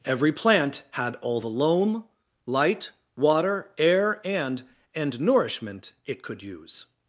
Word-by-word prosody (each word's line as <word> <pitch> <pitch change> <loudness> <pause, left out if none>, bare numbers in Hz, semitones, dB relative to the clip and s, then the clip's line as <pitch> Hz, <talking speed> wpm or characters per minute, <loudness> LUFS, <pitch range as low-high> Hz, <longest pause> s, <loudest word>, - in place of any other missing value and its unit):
Every 130 +4 +2
plant 155 -6 +3
had 120 0 -3
all 120 -1 -3
the 115 0 -6
loam, 175 - +1 0.4
light, - - +1 0.3
water, 185 +6 +2
air 190 +7 +3
and 145 -10 -3 0.3
and 145 -6 -3
nourishment 110 - 0
it - - -8
could 100 - -12
use. 100 -2 -11
155 Hz, 125 wpm, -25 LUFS, 125-195 Hz, 0.4 s, plant